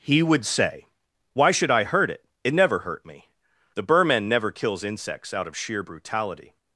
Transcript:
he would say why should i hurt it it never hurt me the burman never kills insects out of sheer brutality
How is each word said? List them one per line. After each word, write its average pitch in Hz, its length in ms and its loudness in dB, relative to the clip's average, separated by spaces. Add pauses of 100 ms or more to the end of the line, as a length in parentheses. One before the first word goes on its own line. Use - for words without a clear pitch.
he 151 200 4
would 160 200 2
say 78 440 -2 (460)
why 147 180 4
should 180 180 0
i 117 140 2
hurt 170 260 0
it - 160 -12 (180)
it 139 120 0
never 160 240 2
hurt 85 260 -10
me 73 220 -20 (480)
the 104 80 -6
burman 135 480 2
never 110 240 0
kills 104 320 -4
insects 104 480 -8
out 92 160 -6
of - 80 -14
sheer 104 260 -6
brutality 85 720 -8 (220)